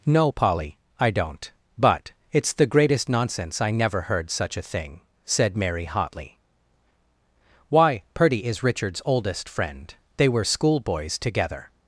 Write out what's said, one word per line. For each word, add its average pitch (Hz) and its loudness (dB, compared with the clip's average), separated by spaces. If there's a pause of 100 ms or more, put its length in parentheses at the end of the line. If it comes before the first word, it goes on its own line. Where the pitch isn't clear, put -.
"No, 151 4
Polly, 85 -2 (200)
I 120 4
don't. 80 -4 (260)
But 113 2 (200)
it's - 0
the 151 4
greatest 143 2
nonsense 117 -2
I 107 0
never 107 0
heard 85 -2
such - -4
a 87 -6
thing!" 78 -8 (240)
said 107 0
Mary 85 -2
hotly. 78 -6 (1300)
"Why, 151 4 (120)
Purdy 131 2
is 117 -4
Richard's 113 -2
oldest 104 -2
friend. 73 -6 (240)
They 139 4
were 117 2
schoolboys 107 -2
together." 87 -4 (140)